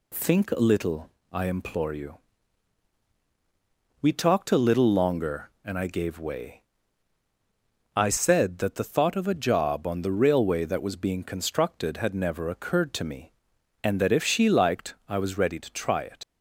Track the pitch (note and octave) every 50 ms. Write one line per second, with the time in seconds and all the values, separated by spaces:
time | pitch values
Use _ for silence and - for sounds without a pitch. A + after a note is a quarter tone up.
0 | _ _ - - - - E3 F#3+ G3+ - - - A#2 A2+ G#2+ G2+ - F#2 D#2+ D#2
1 | D#2+ - _ _ _ _ - F#2 F#2 F#2 F#2 F#2 - - - F2 D#2+ D#2 D2+ D2
2 | C#2+ C#2+ D2 - _ _ _ _ _ _ _ _ _ _ _ _ _ _ _ _
3 | _ _ _ _ _ _ _ _ _ _ _ _ _ _ _ _ _ _ _ _
4 | - D3+ D3+ - - E3+ F3+ G3 - - - C3+ B2 A#2 A#2 B2 B2+ A2+ G#2 F#2+
5 | F2+ F2+ F2+ E2 D#2+ D#2 D2 D2 - _ _ _ _ G2+ G2 F#2 F#2+ F#2 - F#2
6 | E2+ E2+ D#2+ E2+ D#2+ D#2 C#2+ B1 A#1+ - - _ _ _ _ _ _ _ _ _
7 | _ _ _ _ _ _ _ _ _ _ _ _ _ _ _ _ _ _ _ G#2
8 | G#2 G#2 - - - - F3 F3 A#2 F#2 F2+ F2+ G2+ G2 _ - G#2+ - - D3
9 | D3 E3+ - G3+ F3+ G3+ F#3+ D#3 B2 B2+ A2 F2 D#2 D2 D2 D2 D#2+ F2 E2+ F2
10 | F2 G2 G2 G2+ B2 C#3+ D3 C3+ A2+ F#2 F2 E2 E2 D#2+ F#2 E2 - G2+ F#2+ F2+
11 | - G2 F#2 F#2 F2+ - G2 F#2 - - - - D#3+ E3+ _ _ - D#2+ D2+ -
12 | A2+ G#2+ F#2+ F#2+ F#2 F2 D#2 F2 E2 E2 F2+ _ - - - F3 E3+ C#3+ - -
13 | F2+ D#2+ C#2+ B1+ - _ _ _ _ _ _ _ _ _ _ _ - G#2+ G2+ F#2+
14 | G2 F#2+ A2 D#3+ - - - - A3+ A3 F#3+ A#2+ F#2 E2+ F2 - _ - - _
15 | _ - G#2 G2 F#2+ G2 F#2+ G2 F#2+ E2+ E2+ D#2 - - _ - - - G#2 D#2
16 | C2 - - _ - _ _ _